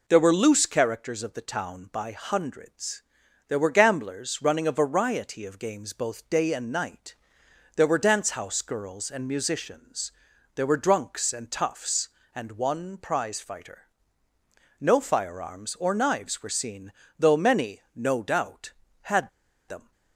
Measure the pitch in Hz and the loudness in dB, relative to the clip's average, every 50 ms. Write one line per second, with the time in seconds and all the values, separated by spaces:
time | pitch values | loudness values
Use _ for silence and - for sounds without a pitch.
0 | _ _ 170 165 156 170 165 180 226 311 294 - - - - 151 131 117 113 - | _ _ 6 8 8 8 6 6 6 6 6 6 2 2 4 2 4 4 2 -6
1 | - 131 120 104 113 107 _ - - - - 110 95 90 90 92 92 95 - 107 | -8 -10 -8 -8 -10 -10 _ -12 -12 -6 -6 -6 -6 -6 -10 -14 -18 -10 -8 -8
2 | 107 113 104 - - - 202 196 170 131 - - - - _ _ - - - - | -8 -8 -10 -14 -6 -2 -2 -2 -2 -4 -10 -12 -20 -20 _ _ -10 -10 -10 -12
3 | _ _ _ _ _ _ _ _ _ _ 147 143 151 160 135 202 214 226 202 151 | _ _ _ _ _ _ _ _ _ _ 0 2 2 4 8 8 8 8 6 2
4 | 107 95 92 98 127 - - - 135 147 151 160 160 156 139 151 151 135 139 185 | -4 -8 -12 -12 -8 -8 -8 0 0 2 2 2 0 0 2 2 0 2 2 0
5 | 226 254 226 143 101 - - 117 104 95 98 101 - 110 107 101 104 104 - - | 0 0 -2 -4 -6 -8 -12 -12 -12 -12 -10 -8 -8 -8 -8 -10 -12 -14 -6 -6
6 | 123 113 110 - _ _ 170 160 160 160 156 127 120 113 131 170 165 101 85 _ | -6 -6 -6 -10 _ _ 0 2 2 2 -2 -4 -4 -4 -4 -4 -4 -6 -10 _
7 | _ - - _ _ _ _ _ _ _ _ _ _ _ _ - 156 147 165 156 | _ -20 -20 _ _ _ _ _ _ _ _ _ _ _ _ 4 4 4 6 4
8 | - 214 214 208 - - - 127 104 95 - - - - 127 107 101 95 92 101 | 4 4 4 4 0 -4 -4 -4 -8 -6 -6 -8 -6 -6 -8 -6 -6 -10 -10 -10
9 | - - 139 131 131 131 139 143 131 - 165 - - - 87 80 _ _ _ - | -10 -8 -8 -6 -6 -4 -4 -2 -2 -2 -2 -4 -6 -12 -16 -20 _ _ _ -8
10 | - - _ _ _ _ _ _ _ _ _ - 135 135 151 139 - 180 196 185 | -8 -8 _ _ _ _ _ _ _ _ _ -4 2 2 2 2 4 4 4 4
11 | 123 - - - - - - 120 117 - - - 170 - - - - - - - | 2 -8 -8 -4 -4 -4 -4 -6 -12 -12 -4 -2 -2 -4 -4 -8 -8 -4 -4 -4
12 | - - _ _ _ _ _ 123 117 110 104 104 123 135 151 165 175 185 196 190 | -4 -6 _ _ _ _ _ -10 -10 -10 -6 -2 -2 -2 -2 -2 -6 -12 -12 -14
13 | - - 165 139 117 110 101 - - - 98 87 85 - - - _ _ _ _ | -6 -2 -2 -2 -2 -4 -8 -10 -10 -10 -14 -14 -14 -18 -20 -20 _ _ _ _
14 | _ _ _ _ _ _ _ _ _ _ _ _ _ _ _ _ 135 160 226 285 | _ _ _ _ _ _ _ _ _ _ _ _ _ _ _ _ 2 4 4 4
15 | - - - 117 98 87 87 92 87 85 90 92 107 - - - 180 180 196 208 | 4 0 0 0 0 -4 -8 -10 -10 -10 -12 -12 -12 -12 -8 -2 -2 -2 0 2
16 | 175 190 160 110 101 - - - - 104 - - - 117 101 98 95 98 _ _ | 0 0 0 -2 -4 -10 -10 -10 -8 -6 -6 -4 -6 -6 -10 -12 -16 -18 _ _
17 | - _ _ - 151 156 151 151 180 247 262 190 123 104 98 - _ _ _ 120 | -20 _ _ 4 6 6 6 6 4 4 4 4 0 -4 -8 -14 _ _ _ -4
18 | 117 131 135 120 104 107 151 175 123 - - _ - - _ _ _ _ _ _ | 0 0 0 0 0 -2 -2 -2 -2 -4 -10 _ -20 -20 _ _ _ _ _ _
19 | _ - 202 190 135 - _ _ _ _ _ _ _ _ 95 87 _ _ _ _ | _ 0 0 0 0 0 _ _ _ _ _ _ _ _ -16 -16 _ _ _ _
20 | _ _ _ | _ _ _